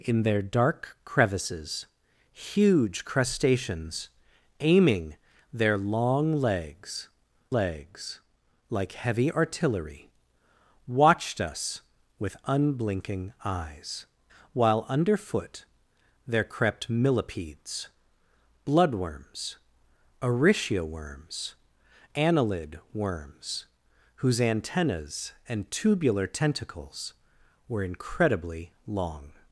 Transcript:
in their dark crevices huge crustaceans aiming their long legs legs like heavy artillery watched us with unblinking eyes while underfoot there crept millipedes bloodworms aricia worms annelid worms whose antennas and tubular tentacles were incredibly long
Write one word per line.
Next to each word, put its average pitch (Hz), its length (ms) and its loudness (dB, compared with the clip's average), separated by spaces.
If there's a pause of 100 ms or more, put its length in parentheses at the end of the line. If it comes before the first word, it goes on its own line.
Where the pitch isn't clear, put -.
in 113 200 2
their 104 180 2
dark 120 540 0 (100)
crevices 92 800 0 (480)
huge 180 720 4
crustaceans 120 1040 0 (520)
aiming 143 540 4 (380)
their 107 240 4
long 123 640 2
legs 87 680 -4 (420)
legs 87 680 -4 (500)
like 98 220 -4
heavy 123 380 0
artillery 101 800 -2 (760)
watched 147 520 4
us - 440 -6 (360)
with 101 180 -6 (100)
unblinking 110 840 -2 (120)
eyes 82 640 -6 (460)
while 113 360 2
underfoot 143 760 -2 (600)
there 113 180 0
crept - 440 -2
millipedes 113 1000 -2 (800)
bloodworms 107 880 0 (680)
aricia 123 600 4
worms 78 680 -12 (640)
annelid 107 640 0 (140)
worms 87 720 -6 (500)
whose 123 240 2
antennas 110 920 -2 (160)
and 107 220 -6
tubular 143 560 2
tentacles - 880 -6 (540)
were 104 160 -2
incredibly 87 880 -2 (120)
long 80 480 -6 (200)